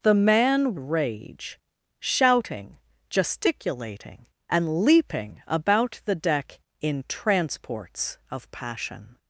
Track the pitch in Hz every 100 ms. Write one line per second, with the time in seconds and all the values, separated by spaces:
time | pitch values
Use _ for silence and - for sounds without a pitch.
0 | 214 208 202 214 254 277 277 175 131 160
1 | 135 107 - - - - _ _ _ _
2 | - - 254 247 - 113 98 - _ _
3 | _ 185 - - 320 - 180 123 113 101
4 | - - - _ - 170 165 160 226 330
5 | - 127 107 - - 165 202 214 240 -
6 | - 175 170 147 - - _ _ 156 143
7 | - - 214 190 160 - - 113 95 -
8 | - - _ 131 - - 120 113 - 101
9 | 104 117